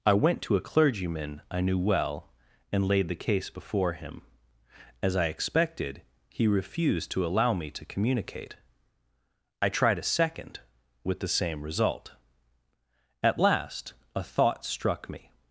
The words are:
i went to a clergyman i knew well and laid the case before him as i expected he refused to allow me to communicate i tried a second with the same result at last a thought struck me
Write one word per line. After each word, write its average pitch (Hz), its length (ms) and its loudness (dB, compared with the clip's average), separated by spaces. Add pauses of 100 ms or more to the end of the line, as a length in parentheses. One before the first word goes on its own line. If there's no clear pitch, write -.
i 104 80 8
went 131 300 2
to - 120 2
a 185 60 2
clergyman 85 800 0 (100)
i 92 100 -2
knew 92 160 2
well 78 520 0 (420)
and 98 160 2
laid 95 220 2
the 87 60 -2
case 98 340 -2
before 92 460 -2
him 76 280 -12 (800)
as 92 140 0
i 87 100 2
expected 80 760 -4 (260)
he - 180 0
refused 101 680 0
to 92 120 0
allow 107 300 0
me 78 160 -4
to - 140 -14
communicate - 720 -4 (1040)
i 101 80 2
tried 107 280 2
a 78 40 -8
second - 580 -2 (420)
with 92 180 0
the 90 80 -2
same 80 340 -2
result 82 500 -2 (1080)
at 113 160 4
last 135 560 0 (200)
a 95 80 -2
thought - 420 0
struck - 440 -4
me - 220 -12 (200)